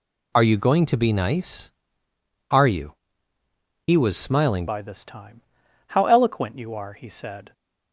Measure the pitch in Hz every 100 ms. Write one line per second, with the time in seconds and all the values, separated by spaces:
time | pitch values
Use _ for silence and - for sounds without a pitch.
0 | _ _ _ 120 117 107 123 160 165 110
1 | 117 104 92 165 - - - _ _ _
2 | _ _ _ _ _ 135 139 87 73 _
3 | _ _ _ _ _ _ _ _ - 170
4 | 113 - - 139 151 95 87 104 104 95
5 | - 110 101 110 _ _ _ _ _ 196
6 | 196 233 247 - 110 123 113 107 101 101
7 | 113 - 117 101 - _ _ _ _